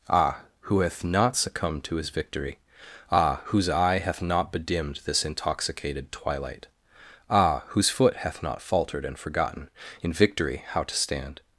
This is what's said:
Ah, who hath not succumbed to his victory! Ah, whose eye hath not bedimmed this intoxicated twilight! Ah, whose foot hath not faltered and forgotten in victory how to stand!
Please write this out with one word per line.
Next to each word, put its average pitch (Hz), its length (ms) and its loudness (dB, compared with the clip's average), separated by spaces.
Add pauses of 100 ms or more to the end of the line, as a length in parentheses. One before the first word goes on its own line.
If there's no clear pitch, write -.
Ah, 82 320 4 (200)
who 98 180 2
hath 87 240 0
not 101 340 2
succumbed - 460 -2
to - 120 -4
his 80 140 -4
victory! 69 480 -6 (540)
Ah, 78 340 4
whose 95 240 2
eye 90 300 4
hath 87 220 -4
not 87 320 0
bedimmed 80 520 -4
this - 200 0
intoxicated 76 840 -4
twilight! - 560 -6 (640)
Ah, 85 400 4
whose 101 200 2
foot - 280 4
hath - 240 -6
not - 200 -6
faltered 78 440 0
and 69 140 -8
forgotten 78 500 -4 (340)
in 85 100 -2
victory 80 560 2
how 78 140 -2
to - 120 -8
stand! 69 460 -6 (180)